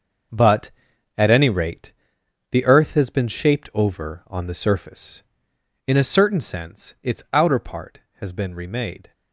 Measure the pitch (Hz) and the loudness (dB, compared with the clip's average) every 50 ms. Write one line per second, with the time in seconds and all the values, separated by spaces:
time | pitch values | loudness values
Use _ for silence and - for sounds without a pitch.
0 | _ _ _ _ _ _ 120 104 120 107 104 110 - - _ _ _ _ _ _ | _ _ _ _ _ _ 0 4 4 4 4 2 -2 -14 _ _ _ _ _ _
1 | _ _ _ - 107 104 113 135 147 131 98 90 82 82 82 _ - - _ _ | _ _ _ 0 4 4 4 4 4 2 2 -2 -4 -4 -6 _ -20 -20 _ _
2 | _ _ _ _ _ _ _ _ _ _ - 127 123 127 135 151 156 - - 156 | _ _ _ _ _ _ _ _ _ _ 0 2 6 6 6 6 6 2 0 0
3 | 135 - _ 135 123 110 - - - 151 143 - _ - - 107 107 104 90 - | 0 0 _ -4 -4 -2 -6 -2 0 0 0 0 _ -8 -2 0 0 0 -2 -4
4 | 78 78 78 87 _ _ 95 90 87 87 85 - - 107 101 90 - - - - | -10 -10 -10 -12 _ _ -8 -8 -6 -6 -8 -4 0 0 0 0 -4 -16 -20 -18
5 | - - - - _ _ _ _ _ _ _ _ _ _ _ _ _ - 135 139 | -16 -16 -18 -18 _ _ _ _ _ _ _ _ _ _ _ _ _ 0 0 0
6 | 135 - - 190 202 214 214 160 113 - - 87 82 85 - - - - _ _ | 0 2 2 2 2 2 0 -4 -4 -6 -8 -10 -10 -12 -16 -18 -20 -20 _ _
7 | _ 127 113 - - _ - 147 165 170 139 120 _ - - 104 - - _ - | _ -8 -8 -8 -8 _ 0 0 2 2 0 -2 _ -6 -12 -12 -12 -14 _ -20
8 | _ _ _ _ 107 92 90 104 101 92 87 87 87 87 101 123 120 90 - - | _ _ _ _ -12 -10 -6 -6 -6 -6 -6 -10 -10 -8 -8 -8 -8 -8 -10 -12
9 | - _ _ _ _ _ | -20 _ _ _ _ _